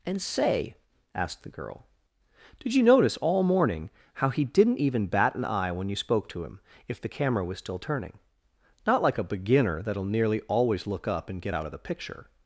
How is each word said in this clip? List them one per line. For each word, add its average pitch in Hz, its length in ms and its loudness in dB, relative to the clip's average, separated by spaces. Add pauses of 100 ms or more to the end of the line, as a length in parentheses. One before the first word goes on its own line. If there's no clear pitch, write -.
"And 190 160 -4
say," - 540 0 (380)
asked 90 300 -4
the - 60 -12
girl, - 360 -12 (720)
"did 226 140 -4
you 262 100 4
notice 226 340 8
all 180 260 0
morning 156 460 2 (260)
how 135 140 0
he 147 140 -2
didn't 220 360 4
even 120 300 0
bat 101 280 2
an 123 100 -4
eye 95 260 -2
when 92 180 -4
you 101 60 -4
spoke - 340 -2
to 85 160 -8
him, 101 160 -16 (260)
if - 140 -8
the 117 80 -8
camera 123 340 -2
was 90 160 -6
still 90 200 -8
turning? - 400 -8 (680)
Not 233 140 2
like 147 160 2
a 104 60 -2
beginner 98 580 2
that'll 101 240 -4
nearly 110 360 0
always 113 460 0
look 98 200 -4
up 90 220 -4
and 92 120 -8
get 95 140 -4
out 78 120 -4
of 78 60 -8
the 78 80 -12
picture." - 500 -10 (160)